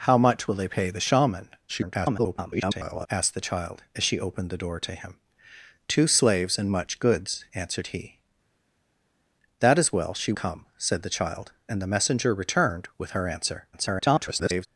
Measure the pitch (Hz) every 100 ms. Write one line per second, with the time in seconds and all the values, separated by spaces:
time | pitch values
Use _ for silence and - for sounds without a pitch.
0 | - 127 123 113 - 101 92 - 92 98
1 | - 131 139 92 - - _ - 98 104
2 | 90 104 107 87 90 98 95 95 92 85
3 | 82 98 - 92 - 90 85 - _ -
4 | - 90 95 - 90 90 87 85 - 92
5 | 90 - _ _ - - - _ - -
6 | 156 - 123 95 92 - 101 95 - -
7 | 123 87 95 - - - 87 - 87 87
8 | - _ _ _ _ _ _ _ _ _
9 | _ _ _ _ _ _ 120 156 165 95
10 | 82 90 - 104 95 87 - _ - 95
11 | 92 - 98 98 101 _ - 107 92 101
12 | - 127 127 98 90 180 147 85 - _
13 | 87 98 90 78 - - - - - 95
14 | 139 147 - - - 90 -